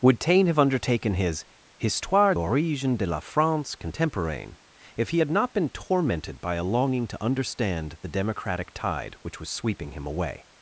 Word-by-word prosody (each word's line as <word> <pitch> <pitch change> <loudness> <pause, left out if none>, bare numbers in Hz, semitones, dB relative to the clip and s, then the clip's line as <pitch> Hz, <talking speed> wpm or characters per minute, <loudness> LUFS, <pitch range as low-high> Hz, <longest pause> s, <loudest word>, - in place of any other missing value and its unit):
Would 130 -2 +8
Taine 180 +3 +6
have 165 -2 +2
undertaken 130 -6 +3
his 90 -4 -1 0.3
'Histoire 195 - +4
origines 135 - +1
de 100 - -1
la 85 - -2
France 155 -2 +1
contemporaine' 90 - -3 0.4
if 115 +5 -1
he 170 - +2
had 160 -3 +4
not 250 +10 +2
been 180 -9 +1
tormented 155 - -1
by 90 0 -3
a 85 - -2
longing 125 +5 +1
to 105 - -10
understand 105 - -2
the - - -8
democratic 95 -3 -3
tide - - -4
which - - -10
was - - -8
sweeping 105 -10 -3
him 70 +1 -10
away? 75 - -5
120 Hz, 170 wpm, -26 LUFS, 90-155 Hz, 0.4 s, Would